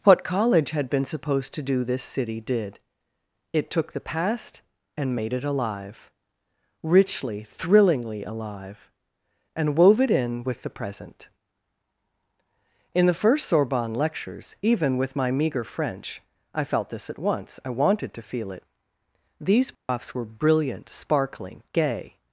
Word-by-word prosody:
What 195 -2 +9
college 185 -5 +3
had 145 -5 -2
been 135 +1 +1
supposed 135 -2 -2
to 150 - -4
do 135 -2 0
this 125 +1 -2
city 115 -4 -3
did, 110 -4 -4 0.7
it - - 0
took - - -1
the - - -5
past 190 +9 -3 0.3
and 135 -4 -1
made 110 +1 -3
it 125 - -3
alive, 110 -8 -4 0.7
richly, 160 - +3
thrillingly 125 - +3
alive, 105 -3 -9 0.6
and 150 -2 0
wove 195 +7 +8
it 265 -2 +4
in 120 -6 0
with 125 -3 -4
the - - -5
present. 100 0 -10 1.7
In 180 0 +5
the 180 - +5
first 220 - +3
Sorbonne 130 -7 +2
lectures, 155 +7 -4
even 165 - +3
with 130 +1 -2
my 130 -2 +1
meager 140 -3 0
French, - - -6 0.3
I - - 0
felt - - -2
this - - -7
at - - -8
once, - - -3
I - - -5
wanted 145 - +1
to 115 - -9
feel 110 -3 -6
it. 90 - -12 0.8
These 245 +8 +3
profs 125 0 -5
were 125 -2 -3
brilliant, 150 +5 +1
sparkling, 140 -3 -2
gay. - - -1
135 Hz, 145 wpm, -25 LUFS, 115-160 Hz, 1.7 s, What